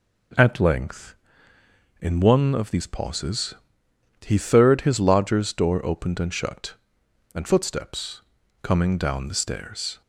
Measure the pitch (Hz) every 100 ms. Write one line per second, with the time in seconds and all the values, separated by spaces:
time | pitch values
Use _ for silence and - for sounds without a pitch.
0 | _ _ _ - 123 - 87 65 65 -
1 | - _ _ _ _ _ _ _ _ _
2 | 87 87 98 131 139 131 104 92 - -
3 | - - 71 107 - - _ _ _ _
4 | _ _ - 104 - 117 123 135 147 117
5 | 95 95 98 107 101 - 85 90 - 85
6 | 92 87 87 - - - - - _ _
7 | _ _ _ - - 185 - - - -
8 | - - _ _ _ _ - 90 87 92
9 | 76 67 67 - - 53 - - - -